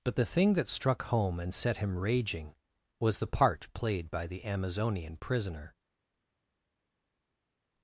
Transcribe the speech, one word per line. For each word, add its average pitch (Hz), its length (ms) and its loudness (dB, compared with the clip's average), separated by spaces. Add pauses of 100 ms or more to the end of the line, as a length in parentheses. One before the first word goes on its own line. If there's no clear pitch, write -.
But 127 120 -2
the 123 100 4
thing 196 280 4
that 175 140 0
struck - 360 0
home 95 360 2
and 87 140 -4
set - 240 0
him 98 180 0
raging 92 600 -2 (440)
was 110 200 2
the 107 80 -2
part - 460 2
played 95 360 -2
by 85 160 -4
the 92 180 -8
Amazonian 95 760 -2
prisoner. 90 580 -4 (2000)